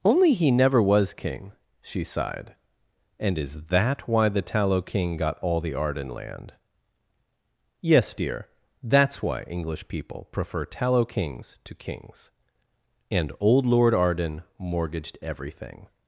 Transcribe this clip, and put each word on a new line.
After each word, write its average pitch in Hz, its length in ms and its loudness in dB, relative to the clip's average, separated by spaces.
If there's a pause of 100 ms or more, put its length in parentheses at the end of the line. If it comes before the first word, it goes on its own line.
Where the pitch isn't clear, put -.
Only 311 300 4
he 170 160 4
never 127 320 4
was 101 320 4
king," 87 400 -8 (280)
she - 240 -4
sighed. 50 500 -6 (640)
"And 95 180 -2
is 76 300 -6
that 107 400 0
why 110 220 2
the 98 140 0
Tallow 98 380 0
King 87 360 -2
got 78 220 -2
all 85 220 0
the 80 140 -6
Arden 71 340 -4
land?" 52 440 -12 (1300)
"Yes, 160 340 4
dear, 67 320 -6 (340)
that's 135 400 2
why 65 220 -2
English 80 460 -6
people - 420 -10
prefer 85 340 -4
Tallow 127 400 0
kings 73 600 -6
to - 100 -14
kings. - 560 -12 (800)
And 85 300 0
old 127 260 4
Lord 120 260 4
Arden 85 500 0 (140)
mortgaged 85 640 -4
everything. 69 680 -12 (180)